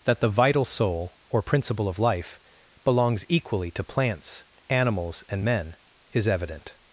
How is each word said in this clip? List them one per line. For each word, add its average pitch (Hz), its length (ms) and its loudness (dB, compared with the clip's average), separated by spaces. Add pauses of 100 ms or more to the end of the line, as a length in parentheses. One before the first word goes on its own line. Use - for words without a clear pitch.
That 123 140 2
the 117 100 2
vital 127 360 4
soul, 90 520 -2 (120)
or 110 140 0
principle 113 440 0
of 92 120 -4
life, 104 400 -2 (440)
belongs 120 460 2
equally 104 420 0
to - 120 -6
plants, - 640 -4 (220)
animals, 110 640 -2
and 101 160 -4
men, 98 320 -2 (380)
is 107 160 2
evident. 85 480 -4 (160)